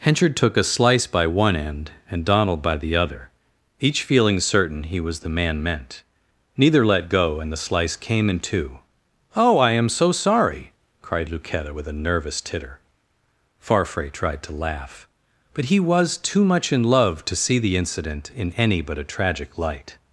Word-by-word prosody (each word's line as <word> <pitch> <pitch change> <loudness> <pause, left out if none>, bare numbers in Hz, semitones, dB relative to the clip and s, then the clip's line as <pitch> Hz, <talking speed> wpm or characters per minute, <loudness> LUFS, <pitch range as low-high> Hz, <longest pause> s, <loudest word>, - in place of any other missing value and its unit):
Henchard 155 0 +3
took 115 -4 +2
a 105 - +5
slice 120 +4 +4
by 85 -7 +1
one 100 +3 +2
end 75 -1 -8 0.2
and 85 -3 -5
Donald 100 -4 +3
by 85 -2 +1
the 80 +3 -4
other; 85 0 -2 0.5
each 145 +2 +2
feeling 110 -9 +3
certain 80 -4 +1
he 80 +4 -6
was 85 0 -5
the 80 - -9
man 80 -2 -2
meant; 80 -5 -6 0.6
neither 145 0 +6
let 95 -5 +2
go, 85 -5 +1
and 80 0 -7
the 80 - -6
slice 85 -2 -1
came 110 -2 -1
in 90 -3 -1
two. - - -5 0.6
"Oh, 230 0 +5
I 120 -3 +5
am 115 0 +2
so 170 +9 +3
sorry!" 200 +6 +1 0.3
cried 85 -2 -4
Lucetta, 80 -2 -7
with 75 0 -10
a 75 0 -9
nervous 85 +1 -2
titter. - - -9 0.8
Farfrae - - -1
tried - - -5
to 75 - -11
laugh; 75 -4 -8 0.4
but 145 - -4
he 195 +9 +3
was 175 0 +2
too 195 +3 +1
much 180 -4 +2
in 125 -5 +2
love 115 -11 +3
to 100 - -3
see 125 +9 +2
the 100 -5 0
incident 80 -4 -5
in 90 -6 -5
any 110 -6 +1
but 75 -2 -8
a 75 - -9
tragic - - -4
light. 80 -4 -7
90 Hz, 180 wpm, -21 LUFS, 80-125 Hz, 0.8 s, neither